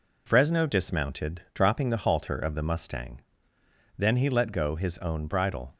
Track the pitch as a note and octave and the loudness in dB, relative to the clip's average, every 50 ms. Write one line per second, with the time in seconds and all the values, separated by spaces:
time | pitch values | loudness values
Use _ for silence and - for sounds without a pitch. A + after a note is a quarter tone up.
0 | _ _ _ _ _ - A2+ A#2+ C#3+ D#3 E3+ E3 E3 D3 - F#2+ - - - D#2+ | _ _ _ _ _ 4 4 4 4 4 2 0 0 2 2 0 0 2 -2 -2
1 | C#2+ C#2 C#2 - D#2 D#2 E2 - - _ _ - G2 G2 A2+ - C#3 B2 A#2 G#2+ | -2 -2 -4 -4 -4 -6 -6 -8 -14 _ _ 4 4 4 4 2 0 0 -2 0
2 | - A2 E2+ D#2 - - C#2+ - - D#2+ D2 D2+ D2+ D#2+ E2 E2 - - - A#1+ | 2 0 0 0 0 -4 -4 -2 -2 -4 -2 -2 -2 0 -2 -2 -4 -6 -6 -8
3 | B1 A#1+ A#1 A#1+ _ _ _ _ _ _ _ _ _ _ _ _ _ _ _ - | -8 -10 -12 -16 _ _ _ _ _ _ _ _ _ _ _ _ _ _ _ 0
4 | G2 G#2+ A#2+ B2 C3+ C#3+ C3 A#2+ A#2+ G#2+ - F2 D#2 D2 D#2 D#2+ G2 F2+ E2+ - | 2 2 2 2 2 2 2 2 0 0 0 0 0 0 0 -2 -2 -4 -4 -4
5 | - E2+ D#2+ D#2 D2+ D2+ - F#2 F#2 G2 - B1+ B1 C2+ - | -4 -4 -4 -4 -4 -2 -2 0 0 -2 -2 -6 -10 -10 -14